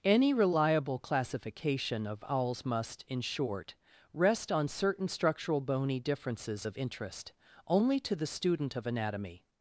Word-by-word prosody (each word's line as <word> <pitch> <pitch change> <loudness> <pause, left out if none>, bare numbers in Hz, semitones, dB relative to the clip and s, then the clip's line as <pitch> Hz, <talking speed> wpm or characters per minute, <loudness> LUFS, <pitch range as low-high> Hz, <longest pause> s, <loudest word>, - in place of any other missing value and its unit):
Any 245 +8 +7
reliable 155 - +4
classification 125 -2 -2
of 105 0 -8
owls 125 -3 -1
must, 115 -3 -3
in 130 -1 -3
short, 115 - -3 0.4
rest 195 +7 +3
on 155 -2 +2
certain 195 +4 0
structural 160 -3 +1
bony 135 -1 0
differences 120 -6 -4
of 110 0 -6
interest 130 -3 -7 0.3
only 230 +11 +4
to 210 - -1
the 155 -4 -3
student 145 -5 -1
of 125 - -4
anatomy. 105 -6 -4
135 Hz, 135 wpm, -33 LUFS, 120-170 Hz, 0.4 s, Any